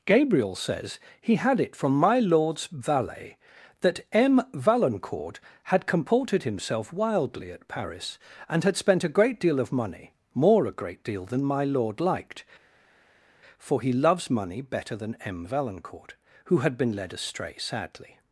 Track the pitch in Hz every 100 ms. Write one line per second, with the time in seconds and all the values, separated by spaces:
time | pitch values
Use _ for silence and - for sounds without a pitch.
0 | - 220 285 165 101 92 - 101 - -
1 | - - - 208 240 247 139 - 143 139
2 | 175 254 202 160 156 156 - 147 135 143
3 | 98 - - - _ - - _ 185 175
4 | - 214 269 262 - 147 131 247 160 104
5 | - 76 80 - - - - 185 - 175
6 | 139 240 269 190 120 98 - 117 107 170
7 | 220 208 135 - 90 87 - 139 95 87
8 | - - - - - 165 185 180 - 185
9 | 170 165 233 240 175 135 120 135 107 82
10 | - _ _ 123 170 220 117 - 92 95
11 | - 101 92 127 139 139 143 135 110 107
12 | 175 123 - - - - _ _ _ _
13 | _ _ _ _ - _ - 135 127 135
14 | 156 180 - 117 92 98 139 107 - 110
15 | 110 113 - 90 87 135 131 92 - 85
16 | - - _ _ - 175 143 123 123 101
17 | 92 - - - 87 - - 117 87 -
18 | - _ _